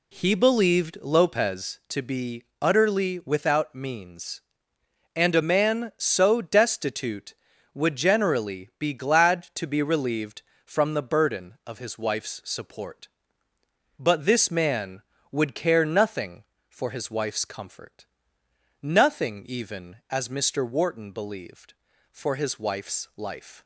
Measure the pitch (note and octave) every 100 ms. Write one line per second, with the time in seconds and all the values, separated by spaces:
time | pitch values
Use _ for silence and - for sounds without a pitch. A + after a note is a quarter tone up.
0 | _ - F3+ G3+ B3+ A#3+ F#3 F3 D#3+ -
1 | C#3 D#3+ F3+ A#2 G#2 F#2+ - - _ C#3+
2 | B2 C3 B2 A#2 _ _ D3+ G3+ G#3+ G3
3 | F#3 F3+ C3 D3 D#3+ D3+ - C3 C3+ A#2
4 | F2+ E2+ - - _ _ _ _ _ _
5 | _ - F3 E3 D#3 F#3+ G#3+ A3+ A#3 _
6 | - - F#3+ A#3 F3+ G3+ A3+ - D3 -
7 | B2 G2+ - _ _ _ _ C#3+ D#3+ C3
8 | E3 A3 G3+ C3 G#2+ F#2+ F#2+ _ D3+ B2
9 | C3 D#3 E3+ F3+ - - D3+ D3 D3 D#3+
10 | B2+ A2+ G#2+ - _ _ _ - D3+ D3+
11 | B2+ D#3 D3+ G2+ F2+ - - A2 A#2+ -
12 | A2 A2 - - - - A2 - F#2+ -
13 | - _ _ _ _ _ _ _ _ _
14 | C#3 E3 D3 A3+ - E3 D#3+ A#2+ G2 F#2
15 | _ _ _ C#3 D3+ - E3 E3 D#3 E3+
16 | A3 - G2 F2+ _ _ _ - B2+ A#2+
17 | - A2 A2 - - - G2+ - - _
18 | _ _ _ _ _ _ _ _ C#3+ F3+
19 | C#4+ - C#3+ G2+ G2 B2 G#2 G2 F2 G2
20 | _ C3+ A#2 C3+ C3+ - B2 C3 F3+ A2+
21 | G#2 G2+ G#2 G2 F2 - - _ _ _
22 | _ - D3+ C3+ C#3+ - G#2+ G2 - -
23 | - - G#2 C#2+ - -